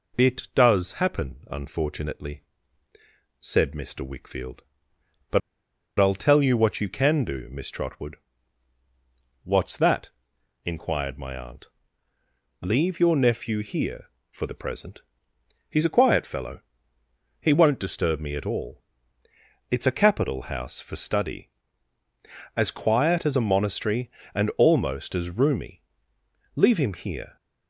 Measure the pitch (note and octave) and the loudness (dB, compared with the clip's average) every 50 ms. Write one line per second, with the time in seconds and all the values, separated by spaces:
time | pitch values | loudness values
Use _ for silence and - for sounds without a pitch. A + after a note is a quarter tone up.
0 | _ _ - - B2+ C3 B2 - - _ _ C#3 B2+ A#2+ G#2+ F#2 F2+ - - - | _ _ 0 2 2 2 2 -2 -16 _ _ 4 6 6 6 4 0 -4 -4 -2
1 | F3+ F#3 - - D2 C2 A#1+ - - - - C#2+ C#2 - - E2+ D#2 D2+ - - | -2 -2 -2 -4 -6 -6 -8 -14 -12 -8 -8 -8 -8 -6 -4 -4 -4 -2 -4 -6
2 | D#2 D2+ - _ D2+ D2 C#2+ - _ _ _ _ _ _ _ _ _ _ _ _ | -6 -6 -6 _ -8 -10 -10 -10 _ _ _ _ _ _ _ _ _ _ _ _
3 | _ _ _ _ _ _ _ _ - - - G2+ E2 C#2+ C#2+ D2 C#2 - - - | _ _ _ _ _ _ _ _ -14 0 2 2 2 2 -2 -8 -8 -8 -8 -10
4 | C#2+ C2+ C2+ A#1+ - - - C2 B1+ B1+ C2 - _ _ _ _ _ _ _ _ | -8 -8 -8 -12 -12 -12 -10 -10 -8 -8 -12 -14 _ _ _ _ _ _ _ _
5 | _ _ _ _ _ _ - G2 _ _ _ _ _ _ _ _ _ _ _ - | _ _ _ _ _ _ 0 0 _ _ _ _ _ _ _ _ _ _ _ 2
6 | G2 G2 G2 - - D3 D3 D3+ C#3+ C3 B2 A2+ A2 G#2+ - - G#2+ F#2+ - - | 4 4 2 2 4 4 4 6 4 2 4 4 4 2 2 -2 -6 -6 -2 0
7 | C3 D3 D#3+ D#3 A#2 - C#2 C2 A1+ A1+ C2 C#2 - - - - C#2 C2 - _ | 0 2 2 2 0 -2 -4 -8 -8 -10 -10 -10 -10 -8 -6 -6 -8 -8 -6 _
8 | D2 D2 D2 _ _ _ _ _ _ _ _ _ _ _ _ _ _ _ _ _ | -10 -10 -10 _ _ _ _ _ _ _ _ _ _ _ _ _ _ _ _ _
9 | _ _ _ _ _ _ _ _ _ F2+ F#2+ F#2+ - - - - D3+ F3 B2 - | _ _ _ _ _ _ _ _ _ 2 2 2 2 2 -2 2 2 2 2 0
10 | - - _ _ _ _ _ _ _ _ _ _ _ F2 E2+ - - - D#2+ D2 | -4 -18 _ _ _ _ _ _ _ _ _ _ _ -6 -6 -4 -4 -4 -2 -2
11 | C#2+ C#2 C2 C#2 C#2 C2+ C2 B1+ B1 B1 B1 - - _ _ _ _ _ _ _ | -2 -4 -6 -8 -8 -8 -8 -8 -10 -12 -14 -18 -20 _ _ _ _ _ _ _
12 | _ _ _ _ _ _ _ _ _ _ _ _ - F2+ B2+ C3 E3 F#3 F3 - | _ _ _ _ _ _ _ _ _ _ _ _ -4 0 0 2 0 0 0 2
13 | F3 E3+ E3 C#3+ C3 A#2+ A2+ - - - A2 G#2+ G#2 - - E3 A#2 C#2+ A#1+ A#1 | 2 4 4 4 4 2 2 0 -4 -4 -4 -4 -4 -4 -4 -4 -2 -4 -4 -8
14 | - _ _ _ _ _ _ - - C#2+ C#2 _ - C#2+ B1 - - - - - | -16 _ _ _ _ _ _ -8 -6 -6 -6 _ -6 -8 -8 -8 -12 -16 -16 -18
15 | _ _ _ _ _ _ _ _ _ _ _ _ _ _ - D3+ D#3 D#3+ - - | _ _ _ _ _ _ _ _ _ _ _ _ _ _ -2 0 0 2 4 4
16 | C4+ A#3+ B2+ F2 - - - C#2 B1+ A#1+ C2+ - _ _ _ _ _ _ _ _ | 6 6 4 2 0 -2 -8 -8 -6 -8 -10 -14 _ _ _ _ _ _ _ _
17 | _ _ _ _ _ _ _ _ _ D#3+ D3 D#3 E3+ D3+ C#3 - G2 F#2 - - | _ _ _ _ _ _ _ _ _ 2 4 6 6 4 4 0 -4 -6 -2 0
18 | F#2 E2 D#2+ D2 D2+ D2 D2 C#2+ - G2 A#2 F#2+ C2+ A#1+ B1+ _ _ _ _ _ | 0 0 0 -2 -4 -6 -6 -4 -4 -4 -4 -4 -6 -8 -14 _ _ _ _ _
19 | _ _ _ _ _ _ _ _ _ _ _ _ _ _ B2 B2 - C3+ - - | _ _ _ _ _ _ _ _ _ _ _ _ _ _ -4 0 0 -2 2 4
20 | G#3 G#3+ G3+ - G#2 - C2+ C2 B1 - C#2 B1+ B1+ B1 - - - - - - | 2 2 4 2 -2 -2 -2 -6 -6 -6 -6 -6 -6 -8 -10 -14 -12 -8 -4 -4
21 | - - - G#2 G2+ - A1 G1+ - _ _ _ _ _ _ _ _ _ _ _ | -2 0 0 -2 -2 -2 -8 -10 -14 _ _ _ _ _ _ _ _ _ _ _
22 | _ _ _ _ _ - - - - - _ A2+ A2 - - - - A2 A2 A#2+ | _ _ _ _ _ -20 -20 -20 -20 -8 _ -2 -2 -2 -2 -2 0 2 2 2
23 | C#3 E3 F3 E3 - D3+ C3 C3 A#2 G#2 F#2+ G2 G#2 G2+ - - - A2 G#2+ A#2+ | 2 2 0 0 0 0 0 0 2 2 2 2 2 0 -4 -4 -2 -2 -2 -2
24 | B2 - _ - - - _ - G#2 G#2 - - A#2+ D#3+ E3+ C3 E2+ C2+ C2+ C#2+ | -4 -8 _ -20 -20 -8 _ 0 0 0 4 4 6 6 6 4 2 0 -4 -6
25 | - - - F2+ F2 F2 E2+ G#2 C3+ D#3 C#3 F2 B1 A1+ - _ _ _ _ _ | -8 -4 -4 -4 -4 -4 0 0 0 2 2 -2 -4 -10 -14 _ _ _ _ _
26 | _ _ _ _ _ _ _ _ _ _ _ C#3 F3+ B3 A#3 F3 C#3+ G#2 F2+ - | _ _ _ _ _ _ _ _ _ _ _ 2 2 4 4 2 -2 -4 -4 -6
27 | - G#2 D#2+ C2 A1 - - _ _ _ _ _ _ | -8 -8 -8 -8 -10 -14 -18 _ _ _ _ _ _